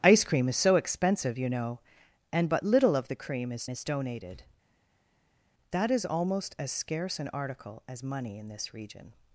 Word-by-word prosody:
Ice 210 +4 +11
cream 130 -7 +1
is 125 - 0
so 190 -1 +7
expensive, 180 - +1
you 130 -1 -2
know, 120 -1 -4 0.5
and 170 +1 +2
but 165 +2 +1
little 255 - +6
of 130 -1 -2
the 135 - -4
cream 125 -3 -6
is 120 +1 -6
is 125 - -6
donated; 120 -11 -6 1.3
that 215 +7 +1
is 255 -3 +2
almost 180 +4 -2
as 140 -3 -5
scarce 165 +7 -2
an 145 -2 -6
article 135 -6 -8
as 130 -2 -10
money 135 -6 -7
in 105 - -13
this 105 -1 -8
region. 110 -2 -15
135 Hz, 180 wpm, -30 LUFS, 125-180 Hz, 1.3 s, Ice